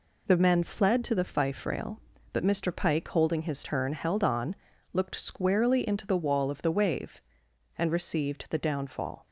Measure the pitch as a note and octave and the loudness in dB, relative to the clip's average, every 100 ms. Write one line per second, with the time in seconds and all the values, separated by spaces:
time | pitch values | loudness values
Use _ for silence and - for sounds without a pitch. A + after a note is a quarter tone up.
0 | _ _ - F3+ F3+ F3 E3+ - G3 A#3+ | _ _ 2 4 6 4 0 2 2 2
1 | - G3+ - - C#3 - - - - G#3+ | 0 -2 0 -2 -2 -2 -6 -4 -6 -10
2 | - - - - G3 G3+ - - F3+ D#3 | -16 -20 -6 -2 0 0 -2 0 0 0
3 | - F3 D#3+ D#3+ D#3+ C#3+ - C#3 C3 D3 | 0 2 2 2 -2 -4 -2 -2 -2 -2
4 | E3 G#3 F3 A#2 B2+ - _ _ _ F3+ | -2 0 0 0 -2 -6 _ _ _ -2
5 | F#3 - - - F#3 G3+ A#3+ B3+ - G3+ | -2 -6 -8 -2 0 2 2 2 0 -2
6 | - F#3 D3+ C#3+ C#3 C#3+ E3 F3 G3+ C#3+ | 0 0 2 2 0 0 0 2 0 0
7 | - - _ _ _ _ _ - E3 E3+ | -6 -14 _ _ _ _ _ -4 0 0
8 | - D#3+ C#3+ C#3+ - D#3 D#3 C#3+ C#3 - | 0 -2 -2 -4 -4 -2 0 -2 -4 -4
9 | D#2 - _ | -6 -8 _